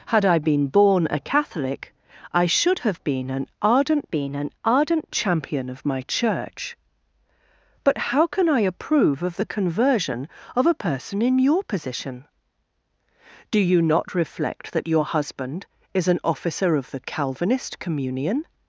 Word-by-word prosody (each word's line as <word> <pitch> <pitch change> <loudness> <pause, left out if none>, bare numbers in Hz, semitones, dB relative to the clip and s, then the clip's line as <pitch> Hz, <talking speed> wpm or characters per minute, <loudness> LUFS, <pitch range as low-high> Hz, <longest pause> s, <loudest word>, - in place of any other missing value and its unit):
Had 220 -3 +3
I 175 -3 +5
been 145 -2 +1
born 195 +1 +5
a 145 - -1
Catholic, 150 - -2 0.4
I 175 0 +4
should 355 - +3
have 210 -7 -2
been 130 -3 -2
an 135 0 -4
ardent 275 - +2
been 140 -3 -3
an 145 0 -4
ardent 295 +7 +2
champion 150 -8 -1
of 130 +3 -12
my 135 -2 -1
Church. 240 - -2 1.1
But 275 - +4
how 305 +7 +2
can 340 +1 +1
I 275 -6 +3
approve 190 - +2
of 180 -1 -3
the 210 - -2
conversion 190 - 0 0.3
of 255 - +3
a 340 - +5
person 185 - -4
in 255 +2 +3
your 295 +9 +3
position? 135 - -6 1.3
Do 215 - +4
you 180 -3 +4
not 160 +2 +1
reflect 170 -3 -3
that - - -2
your 160 -2 +2
husband 150 +1 -4 0.3
is 185 -2 0
an 175 -1 +3
officer 165 +2 0
of 135 -3 -4
the 135 - -6
Calvinist 155 - -2
communion?" 155 - -3
175 Hz, 150 wpm, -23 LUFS, 145-240 Hz, 1.3 s, I